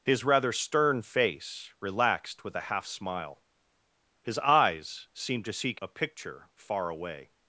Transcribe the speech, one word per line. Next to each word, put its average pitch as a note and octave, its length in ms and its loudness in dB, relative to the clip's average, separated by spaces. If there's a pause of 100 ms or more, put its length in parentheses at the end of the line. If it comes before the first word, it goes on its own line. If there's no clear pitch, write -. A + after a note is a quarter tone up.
His B2 200 2
rather C3+ 280 6
stern D3 500 2
face - 760 -2
relaxed G2+ 640 -2
with G2 120 -8
a F2 60 -2
half G2 240 -4
smile; F2 580 -8 (800)
his A2+ 160 -4
eyes A#2+ 760 4
seemed A#2+ 320 -6
to A2 80 -6
seek - 280 -4
a - 80 -8
picture E2+ 680 -8
far F#2+ 340 -4
away. D#2+ 420 -8 (180)